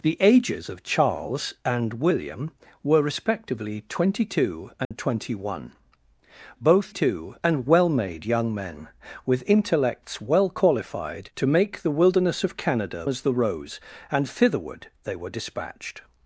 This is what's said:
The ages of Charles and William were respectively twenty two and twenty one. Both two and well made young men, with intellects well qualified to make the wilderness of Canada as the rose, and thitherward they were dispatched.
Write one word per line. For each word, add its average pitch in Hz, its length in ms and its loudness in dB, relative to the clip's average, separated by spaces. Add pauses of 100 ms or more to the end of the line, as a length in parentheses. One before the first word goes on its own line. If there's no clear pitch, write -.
The 156 160 0
ages 208 480 4
of 92 140 -10
Charles 113 720 0 (100)
and 117 320 -2
William 117 560 -2 (320)
were 151 200 4
respectively 117 800 -4
twenty 196 440 0
two 98 540 -2
and 123 180 -4
twenty 117 380 -2
one. 95 380 -8 (840)
Both 180 360 4
two 101 540 -2
and 147 240 0
well 175 220 6
made 95 360 -2
young 117 300 0
men, 82 320 -8 (380)
with 127 200 0
intellects 170 760 0
well 170 280 2
qualified 98 840 0
to 135 120 0
make 180 340 2
the 156 100 0
wilderness 180 540 2
of 180 100 -6
Canada 101 540 -2
as 131 160 -4
the 135 100 0
rose, 95 480 -2 (300)
and 139 180 0
thitherward 127 600 -2 (120)
they 101 120 -6
were 87 160 -10
dispatched. - 720 -10 (220)